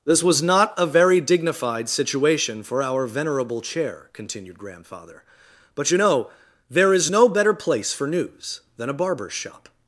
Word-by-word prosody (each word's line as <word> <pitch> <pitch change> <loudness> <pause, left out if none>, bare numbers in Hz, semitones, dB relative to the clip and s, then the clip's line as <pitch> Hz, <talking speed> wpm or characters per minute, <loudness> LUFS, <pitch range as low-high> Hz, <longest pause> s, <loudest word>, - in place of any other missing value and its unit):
"This 165 +1 +4
was 170 -4 +4
not 190 +5 +3
a 175 - +2
very 180 +2 +4
dignified 145 -9 -1
situation 140 -2 0
for 125 +6 -4
our 130 0 -3
venerable 130 -3 -4
chair," 160 +9 -7
continued 100 -4 -13
Grandfather; 95 -4 -18 0.5
"but, 145 +2 -1
you 180 - +4
know, 205 - +2 0.4
there 190 +2 +4
is 180 -3 +2
no 225 +6 +6
better 210 -1 +2
place - - -3
for 140 - -5
news, 175 +4 -6 0.2
than 115 +3 -8
a - - -3
barber's 180 +4 -5
shop. - - -10
155 Hz, 165 wpm, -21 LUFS, 120-180 Hz, 0.5 s, no